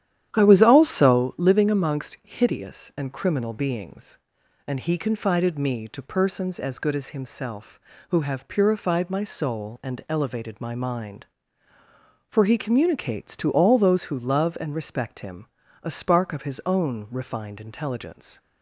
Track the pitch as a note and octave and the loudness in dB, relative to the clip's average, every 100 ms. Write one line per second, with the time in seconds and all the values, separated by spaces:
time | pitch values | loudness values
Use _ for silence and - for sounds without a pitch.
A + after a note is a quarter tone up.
0 | _ _ _ - G3+ F#3+ G3 C#4 D#4 - | _ _ _ 4 8 10 10 8 6 6
1 | C#3 B2 B2+ - F3 G3 G#3 G#3 E3 D3 | 6 6 2 0 2 4 2 2 0 -2
2 | - - _ - B3 A#2+ F#2+ - - - | -6 -16 _ -2 -2 0 -8 -14 -16 -8
3 | C#3 - F#3 D3 A#2 G#2+ C#3 A#2+ F2 - | -8 -2 -2 0 -4 -4 -4 -4 -8 -16
4 | - - _ _ _ _ - C3+ D#3 F3 | -20 -20 _ _ _ _ -8 -4 -2 -2
5 | A3 A3 G#3 F3 F3+ D3+ C#3+ A#2+ A2 - | -2 -2 0 0 0 0 -2 -2 -8 -14
6 | - F#3 F#3+ - F#3 F3 C3+ B2+ D3+ C#3+ | -6 -2 -2 -2 -6 -4 -8 -4 -4 -4
7 | C3+ C#3+ C3 - B2+ G#2 - _ _ - | -6 -10 -12 -8 -8 -8 -14 _ _ -20
8 | _ E3+ C#3+ C3 - - G3+ G#3+ F#3 E3+ | _ -2 0 -6 -4 0 2 2 0 -2
9 | F3 F#3+ G#3 - C#3+ A2 G#2 A#2+ C3+ B2+ | -2 -4 -6 -4 -4 -4 -8 -10 -8 -8
10 | - D#3 C#3 A#2+ A2+ G#2+ A#2+ A#2+ B2+ A#2+ | -4 -2 -2 -4 -8 -8 -8 -4 -4 -4
11 | G#2+ G2+ - _ _ _ _ _ _ _ | -8 -12 -20 _ _ _ _ _ _ _
12 | _ _ _ - G3+ A3+ - A#3+ F4 D#4+ | _ _ _ 2 2 2 2 2 2 0
13 | - G#2+ - - D3+ - F#3+ B3 G3 F#3 | -4 -6 -10 -4 0 4 4 6 4 2
14 | - C3+ A#2+ C#3 E3 E3+ D#3 D3 - - | -2 -6 -2 0 0 -4 -6 -6 -6 -8
15 | A#2 - G2 F2+ A2 _ _ _ E3 - | -8 -10 -14 -14 -18 _ _ _ -8 -6
16 | - F3 F#3 D3 D3 C3 - F#3+ D#3+ A2+ | 2 2 2 -6 -8 -6 -2 0 0 -4
17 | G#2 B2 B2 A2+ G#2 G#2 A2 - D3+ A#2+ | -8 -10 -6 -8 -8 -12 -14 -8 -6 -6
18 | E2+ - - - _ _ | -10 -14 -20 -20 _ _